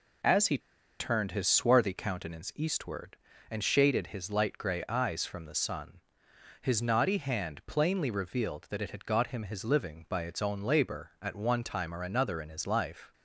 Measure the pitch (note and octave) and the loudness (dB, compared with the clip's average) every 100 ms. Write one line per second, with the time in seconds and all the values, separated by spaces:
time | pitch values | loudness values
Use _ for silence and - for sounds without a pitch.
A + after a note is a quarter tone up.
0 | _ _ A#2 F#3+ - C#3 _ _ _ _ | _ _ 4 4 4 0 _ _ _ _
1 | - A2+ G2 G2 F#2 - A#2 B2+ G2+ F2+ | -2 0 0 -2 2 2 6 6 6 -2
2 | G#2 F2+ E2+ E2 E2+ - D#3 - - D2+ | -4 -4 -6 -8 -10 -6 -4 -4 -4 -8
3 | - - _ - - A2 - - C#3+ A#2+ | -8 -20 _ -20 -8 -4 2 4 6 4
4 | F2 G2 F#2 G#2 G#2+ - G2+ F2 - A#2 | -2 -8 -2 0 0 0 -2 -2 -2 0
5 | A#2+ E2+ - F#2 D#2 D2+ - E2+ D2+ F2 | 0 -2 -6 -6 -6 -4 -2 -4 -8 -16
6 | _ _ _ - - - - A2 A#2 A2+ | _ _ _ -20 -20 -6 0 0 4 4
7 | D3+ G3+ C#3 A2+ E2+ D2 - D3 D#3+ G3 | 4 2 0 0 -2 -6 -4 2 2 2
8 | C#3 G2+ F#2 B2+ G2+ D#2 - G#2 G#2 - | 0 0 -2 0 -2 -4 -6 -4 -4 -6
9 | - A2+ B2 A#2+ G2+ G2 A2 C#3+ F2 D#2 | 0 2 2 -2 -4 -4 2 2 0 -10
10 | - F#2 E2+ - G#2 G2 G#2 D3+ B2+ D2+ | -4 -4 -2 -2 -2 -2 2 2 2 -4
11 | - _ G2+ G2+ A2 A#2+ A2+ G2 E2+ E2+ | -10 _ -8 -2 0 0 0 -4 -4 -4
12 | F2+ A#2 B2 E2+ D#2 D#2 F#2+ A2 D#2+ - | -2 0 0 -2 -6 -6 0 0 0 -8
13 | - _ | -20 _